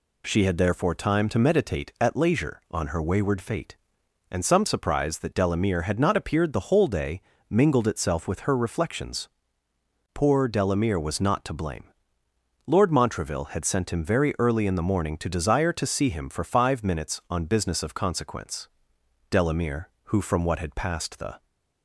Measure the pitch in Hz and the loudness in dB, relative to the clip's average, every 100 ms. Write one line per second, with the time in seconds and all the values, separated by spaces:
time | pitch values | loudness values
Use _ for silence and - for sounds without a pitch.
0 | _ _ - 113 95 87 90 87 90 82 | _ _ -2 2 2 4 2 2 -2 0
1 | 107 101 107 117 127 165 - 78 - _ | 0 2 2 2 2 2 0 -6 -6 _
2 | 120 - 170 165 73 - _ 82 76 82 | 0 2 0 0 -4 -10 _ -6 -4 -2
3 | 80 98 101 98 - 104 - - _ _ | 0 0 2 -2 -4 -8 -8 -20 _ _
4 | _ _ _ 92 - 185 214 107 - 71 | _ _ _ -6 2 2 2 -2 0 0
5 | 76 82 87 - 90 85 98 90 87 104 | -2 -4 -4 0 2 2 0 0 -2 0
6 | 147 98 - 151 170 107 - 196 180 90 | 2 0 0 -2 0 -2 2 2 4 0
7 | 69 87 _ _ _ 104 151 131 110 - | -4 -6 _ _ _ 2 4 4 2 0
8 | - 82 - 95 - 131 117 - 165 - | -2 -2 -2 -4 -2 0 -2 -2 -4 -4
9 | 62 64 - _ _ _ _ _ _ _ | -8 -10 -12 _ _ _ _ _ _ _
10 | _ - 147 139 131 107 98 98 113 95 | _ 0 4 4 2 2 2 2 2 0
11 | 78 - 98 - - 80 78 58 - _ | -2 0 0 0 -4 -8 -8 -8 -16 _
12 | _ _ _ _ _ _ - 170 202 143 | _ _ _ _ _ _ 0 4 6 4
13 | 120 - 78 69 71 - - 98 87 87 | 4 0 -6 -6 -6 -6 -2 -2 -2 -4
14 | 80 117 147 - 120 113 101 92 87 95 | 0 0 0 0 0 2 0 0 0 0
15 | 78 78 92 87 87 123 165 - 139 - | -2 -6 -4 -2 2 2 0 -2 -4 0
16 | 139 78 67 - 85 123 123 135 101 82 | 0 -2 -6 -8 0 2 2 0 0 0
17 | 76 - _ 87 80 110 98 85 82 - | -2 -10 _ -4 0 0 0 -4 -4 -4
18 | 95 - - - - - - _ _ _ | -4 -4 -8 -12 -10 -12 -14 _ _ _
19 | _ _ _ 98 85 82 82 71 - _ | _ _ _ 2 2 0 -2 -4 -10 _
20 | - 107 - 90 85 80 80 - 98 82 | -2 -2 2 0 0 -2 -4 -6 -4 -4
21 | - - - - _ _ _ _ | -8 -10 -12 -12 _ _ _ _